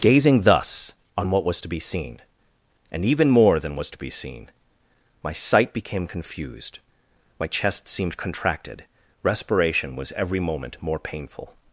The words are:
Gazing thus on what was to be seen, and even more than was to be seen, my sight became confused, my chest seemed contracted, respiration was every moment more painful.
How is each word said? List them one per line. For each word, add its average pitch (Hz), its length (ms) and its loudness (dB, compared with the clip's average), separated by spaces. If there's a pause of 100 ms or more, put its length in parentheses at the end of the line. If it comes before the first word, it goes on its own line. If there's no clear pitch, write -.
Gazing 135 400 6
thus - 540 2 (200)
on 95 140 -2
what 92 160 2
was 87 160 0
to - 60 -12
be 82 120 -6
seen, 69 420 -6 (720)
and 85 140 -4
even 147 240 4
more 110 300 8
than 73 160 -6
was 73 160 -6
to - 80 -18
be 67 100 -8
seen, 62 400 -10 (760)
my 78 80 -4
sight 117 420 2
became 98 340 -6
confused, 69 720 -12 (580)
my 85 100 -6
chest - 420 -4
seemed 90 260 -4
contracted, - 720 -6 (380)
respiration 87 760 0
was 67 180 -8
every 92 240 -2
moment 80 420 -4
more 80 200 -4
painful. - 560 -12 (160)